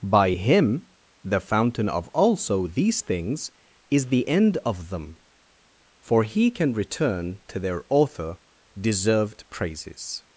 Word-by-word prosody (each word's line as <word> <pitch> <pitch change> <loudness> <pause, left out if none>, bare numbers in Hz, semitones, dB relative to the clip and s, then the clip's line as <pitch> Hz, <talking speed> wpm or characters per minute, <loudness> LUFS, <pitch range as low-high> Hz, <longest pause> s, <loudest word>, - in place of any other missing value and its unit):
By 100 -1 +5
him, 90 0 +3 0.4
the - - 0
fountain 110 -1 +1
of 85 -2 -4
also 115 - +2
these 225 - +1
things 105 - -4 0.4
is 140 -2 +3
the 125 -1 +1
end 200 +3 +4
of 90 -8 -4
them: 80 -3 -10 0.8
for 115 -1 +3
he 220 - +2
can 165 - 0
return 100 - -3
to - - -7
their 90 -2 -4
Author 135 - +1 0.4
deserved 110 0 0
praises. 80 -3 -7
110 Hz, 125 wpm, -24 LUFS, 90-140 Hz, 0.8 s, By